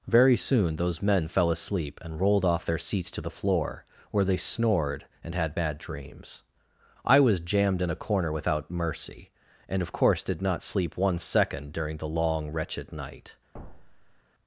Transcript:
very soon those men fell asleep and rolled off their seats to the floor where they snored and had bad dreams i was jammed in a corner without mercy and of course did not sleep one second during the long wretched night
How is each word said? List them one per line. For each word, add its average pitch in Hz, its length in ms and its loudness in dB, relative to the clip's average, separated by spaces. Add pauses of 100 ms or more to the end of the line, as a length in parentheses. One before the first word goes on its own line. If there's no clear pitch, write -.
very 120 300 6
soon 90 400 2
those 87 240 0
men 98 260 2
fell 85 240 2
asleep 80 500 -2
and 80 180 -8
rolled 98 260 4
off 85 200 2
their 82 140 0
seats - 320 -2
to - 100 -6
the 80 80 -6
floor 87 560 -2 (260)
where 98 140 2
they 92 120 2
snored 85 680 0 (180)
and 82 120 -6
had 80 200 -2
bad 78 240 -2
dreams - 680 -12 (640)
i 139 140 6
was 113 200 6
jammed 98 420 2
in 87 80 0
a 82 60 -2
corner 87 360 -2
without 78 400 -2
mercy 85 600 -4 (360)
and 95 140 0
of 87 100 -2
course 104 320 2
did 90 180 -4
not 92 220 0
sleep 90 340 -2
one 90 220 2
second 76 540 -2
during 78 240 -4
the 78 120 -6
long 80 400 0
wretched 78 440 -6
night - 420 -12 (1120)